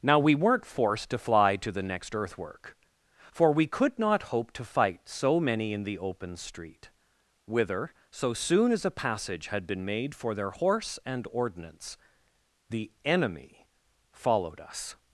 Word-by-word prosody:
Now 145 +3 +7
we 150 +1 +7
weren't 220 - +4
forced 105 +1 0
to 125 - 0
fly 105 -4 +5
to 105 +3 -5
the 100 -1 -5
next 95 +3 -6
earthwork, 105 -4 -8 0.5
for 165 -2 +6
we 155 +1 +4
could 270 - +1
not 215 -2 +3
hope 115 -1 -3
to 125 - -9
fight 95 -4 +1
so 145 +5 +2
many 110 -7 0
in 100 0 -4
the 100 -1 -5
open 95 -1 -8
street, 85 -1 -13 0.6
whither, 115 -1 -1 0.2
so 120 -2 -2
soon 210 - +4
as 215 -3 0
a 190 - +1
passage 100 -7 -4
had 100 -4 -4
been 95 -2 -4
made 115 +9 -3
for 115 -3 -4
their 100 -2 -4
horse 200 +5 0
and 130 -2 -5
ordnance, 85 -10 -6 0.7
the 110 -1 -6
enemy 150 - -1 0.4
followed - - 0
us. - - -9
115 Hz, 165 wpm, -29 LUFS, 100-150 Hz, 0.7 s, Now